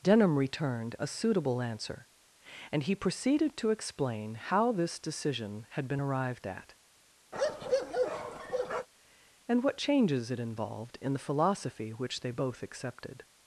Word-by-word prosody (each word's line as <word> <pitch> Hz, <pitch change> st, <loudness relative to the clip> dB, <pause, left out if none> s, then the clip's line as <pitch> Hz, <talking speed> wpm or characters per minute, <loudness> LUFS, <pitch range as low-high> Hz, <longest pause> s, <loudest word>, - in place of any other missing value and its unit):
Denham 190 Hz, -6 st, +8 dB
returned 130 Hz, -4 st, -1 dB
a -, -, -2 dB
suitable 150 Hz, -, +2 dB
answer, 115 Hz, -3 st, -5 dB, 0.6 s
and 150 Hz, +1 st, +1 dB
he 195 Hz, +8 st, +2 dB
proceeded 270 Hz, -, +2 dB
to 220 Hz, -, +1 dB
explain 120 Hz, -, -1 dB
how 195 Hz, -, +3 dB
this 170 Hz, -6 st, 0 dB
decision 115 Hz, -9 st, -4 dB
had 145 Hz, -3 st, -4 dB
been 140 Hz, 0 st, 0 dB
arrived 130 Hz, -3 st, -1 dB
at, -, -, -9 dB, 2.7 s
and 240 Hz, +1 st, +5 dB
what 280 Hz, -, +3 dB
changes 195 Hz, -, +4 dB
it 125 Hz, -, -2 dB
involved 115 Hz, 0 st, -6 dB
in 135 Hz, +2 st, -1 dB
the 140 Hz, -, -1 dB
philosophy 145 Hz, -, +1 dB
which 125 Hz, +2 st, -4 dB
they 125 Hz, -, -3 dB
both 125 Hz, 0 st, -3 dB
accepted. -, -, -9 dB
140 Hz, 130 wpm, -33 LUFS, 120-190 Hz, 2.7 s, Denham